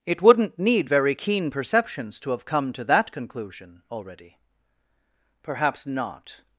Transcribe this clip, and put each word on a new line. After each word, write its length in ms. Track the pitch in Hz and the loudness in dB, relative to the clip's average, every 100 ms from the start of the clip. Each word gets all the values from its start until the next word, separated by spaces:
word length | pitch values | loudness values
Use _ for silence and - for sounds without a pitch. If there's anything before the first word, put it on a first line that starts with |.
It 160 | - 165 | -4 6
wouldn't 360 | 208 233 214 - | 6 6 2 0
need 320 | 202 233 147 | 2 2 4
very 280 | 143 139 | 2 4
keen 380 | 139 202 208 160 | 0 -2 -2 -2
perceptions 720 | 139 131 147 - - 110 - | -4 0 0 0 -8 -8 -6
to 100 | 139 | -4
have 140 | 123 | -6
come 280 | - 156 135 | -2 -2 -2
to 100 | 127 | -6
that 260 | 113 160 220 | 2 2 2
conclusion 720 | - 117 123 101 - 90 87 _ | -8 -10 -10 -10 -12 -18 -20 _
already."" 460 | 117 92 87 87 _ _ _ _ _ _ _ _ _ _ _ | -12 -12 -16 -20 _ _ _ _ _ _ _ _ _ _ _
Perhaps 420 | - 135 147 - 143 | -8 0 0 0 -6
not." 540 | 135 113 76 - - _ | -4 -6 -8 -18 -20 _